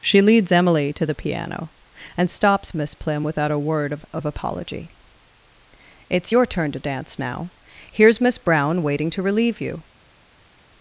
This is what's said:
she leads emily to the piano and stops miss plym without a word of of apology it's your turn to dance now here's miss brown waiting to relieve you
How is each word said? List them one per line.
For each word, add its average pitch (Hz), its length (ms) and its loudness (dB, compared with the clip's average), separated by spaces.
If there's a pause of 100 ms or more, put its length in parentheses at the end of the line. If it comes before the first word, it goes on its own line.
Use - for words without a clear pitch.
she - 180 4
leads 208 320 4
emily 170 420 4
to - 120 -2
the 147 100 -4
piano 135 540 -6 (480)
and 180 120 2
stops - 440 0
miss 151 220 -4
plym 151 280 -4
without 151 300 -2
a 147 80 -2
word 147 320 -2
of 156 220 -10
of 151 100 -8
apology - 680 -8 (1160)
it's 180 240 -2
your 247 160 4
turn 160 280 -2
to 139 60 -8
dance 135 380 -8
now 131 320 -6 (420)
here's 220 300 6
miss 247 160 2
brown 160 460 2
waiting 147 260 0
to 185 140 -4
relieve 214 360 0
you 135 260 -8 (960)